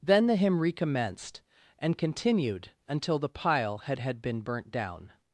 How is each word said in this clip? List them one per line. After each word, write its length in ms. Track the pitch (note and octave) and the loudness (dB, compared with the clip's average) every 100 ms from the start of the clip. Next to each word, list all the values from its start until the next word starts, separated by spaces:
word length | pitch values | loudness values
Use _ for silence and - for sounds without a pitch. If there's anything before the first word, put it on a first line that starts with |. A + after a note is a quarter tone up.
Then 220 | D3 G3+ | 6 6
the 100 | A#3 | 6
hymn 280 | G#3+ G3 F3 | 4 4 4
recommenced, 800 | E3 E3+ D#3+ C3+ A2 F2+ - - _ _ _ _ | 0 0 0 0 -2 -4 -14 -18 _ _ _ _
and 200 | D#3+ E3+ | -2 0
continued 720 | E3 D3+ A#3+ A3 B2+ F#2+ - _ - | -2 0 2 2 0 -2 -10 _ -6
until 320 | D3 - D3+ | -4 0 -2
the 120 | C#3 | -2
pile 480 | - F3 D3 G#2+ G#2 | -2 0 2 0 -4
had 200 | - C3+ | -6 -4
had 220 | C3 A#2+ | -4 -4
been 220 | B2 A#2 | -4 -4
burnt 320 | A2 A#2+ A2 | -4 -6 -4
down. 400 | B2 G2 E2+ F2+ _ _ | -6 -6 -8 -16 _ _